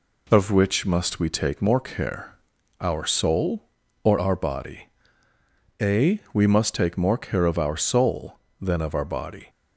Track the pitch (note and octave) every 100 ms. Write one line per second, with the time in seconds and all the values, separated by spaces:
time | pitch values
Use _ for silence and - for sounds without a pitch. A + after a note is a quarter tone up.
0 | _ _ _ G#2+ G2 F#2+ F#2+ - G2 F2
1 | - - D#2+ - C#2+ C#2+ G2+ B2+ - -
2 | B1+ - - _ _ _ _ _ F2+ D#2
3 | - - E2+ E2 E3 A3+ _ _ _ _
4 | G#2+ G#2 F#2 F2+ D2+ C2+ - - - _
5 | _ _ _ _ _ _ _ _ G2+ G2+
6 | D3+ G#3 - G#2 G2+ G#2 A2 - F2 -
7 | F2+ A#2 - F#2+ F2 E2 D2+ D#2 - B2
8 | B2+ E2 - - _ _ F#2 E2+ D#2 D2
9 | D2 C2+ D#2 F#2 - _ _